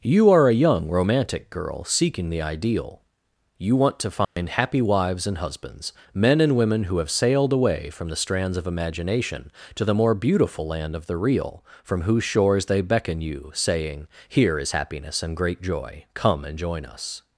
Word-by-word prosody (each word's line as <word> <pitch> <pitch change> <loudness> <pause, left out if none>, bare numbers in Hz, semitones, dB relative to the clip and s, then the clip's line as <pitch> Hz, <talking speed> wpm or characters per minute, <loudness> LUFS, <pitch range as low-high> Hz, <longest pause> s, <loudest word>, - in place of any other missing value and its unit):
You 210 +1 +7
are 165 -7 +8
a 120 - +6
young, 120 - +3
romantic 95 +10 0
girl - - -7
seeking 115 - 0
the 85 -1 -3
ideal. 80 +9 -4 0.6
You 105 +8 +2
want 135 +1 +3
to - - -2
find 85 -1 -3
happy 130 - +1
wives 95 -4 +1
and 100 -2 -3
husbands, - - -8 0.2
men 125 +10 +4
and 150 -4 +5
women 110 -2 +2
who 90 0 -3
have 80 -3 -2
sailed 140 +3 +3
away 130 -2 +1
from 85 - -9
the 80 - -7
Strands 95 0 -2
of 90 - -5
Imagination 85 +7 -4 0.2
to 110 - -2
the 105 - +2
more 115 +2 +3
beautiful 130 - +1
land 80 0 -6
of 80 -1 -10
the 85 0 -4
Real, - - -1 0.2
from 95 -3 -3
whose 110 +5 +1
shores 100 -1 +3
they 100 0 +1
beckon 90 -4 -1
you, 75 -1 -9
saying: 80 -2 -2 0.2
"Here - - +3
is - - -2
happiness - - -4
and 80 -1 -6
great 90 0 -3
joy. 90 0 -7
Come 70 - +1
and 75 +2 -10
join 85 -3 -5
us - - -9
95 Hz, 185 wpm, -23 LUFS, 85-115 Hz, 0.6 s, are